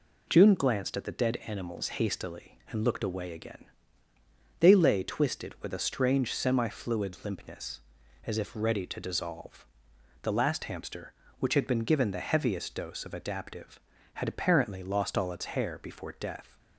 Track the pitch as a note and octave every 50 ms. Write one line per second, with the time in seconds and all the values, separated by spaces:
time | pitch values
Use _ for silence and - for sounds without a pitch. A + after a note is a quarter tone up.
0 | _ _ _ _ _ _ - D#3+ G3 G#3+ G3 - C#3+ C3 A2+ G2+ F#2+ - - G#2
1 | - - F2+ - A#2+ A2+ A2 - - - G#2+ G2 F#2 F2 F2 F#2 - - - -
2 | A#2 G2+ - - - F2+ E2 F2 - - - - - - - G#2+ A2 B2 - -
3 | A2+ F#2+ F2 F#2 F2+ F2+ E2 D#2+ - - - - - - _ _ _ _ _ _
4 | _ _ _ _ _ _ _ _ _ _ _ - E3 F3+ G#3 G3 E3 C#3 G#2+ F#2+
5 | F#2 - - - D3+ B2+ - - - F2+ - - - F#2+ F#2 F2+ - - - -
6 | C3 B2+ C3+ C#3 B2+ - - - - B2+ C3 B2+ A#2 A2 - - - A#2+ A#2 G#2+
7 | G2+ F#2+ F2+ - - G2+ G2+ - - - E2 - - - - - - - - -
8 | - - - - - - G#2+ G#2+ G#2 - - A2 G#2+ A2+ A2+ G#2 F#2 F2+ - G#2+
9 | F2+ F#2 F2+ - F2 E2+ E2 E2 - - - - - _ _ - _ - - -
10 | - _ _ - - A2 G2+ A2+ B2 D3 D#3+ - - - G2 E2+ - - - F2
11 | F2 - _ _ _ - - _ - B2 - C#3+ B2 - C3 A#2 A2+ A#2+ D#3 C#3
12 | B2+ G#2 F#2 F2+ - - - D#3 D3+ B2 F#2+ F2 - - - - F2 E2 - -
13 | - F2 F#2+ F2 - - G2 F#2+ - - - F2 E2+ - - - _ _ _ _
14 | _ _ _ - - A2+ - - - - F3+ D3+ B2 - G2 F#2+ F2+ F#2+ F#2+ G2+
15 | G2 - - A#2 F#2+ F2+ F2+ - - - - C3+ A#2 F2+ D#2+ - - - - -
16 | - D#2+ - _ - F#2+ E2+ - - - - _ _ _ _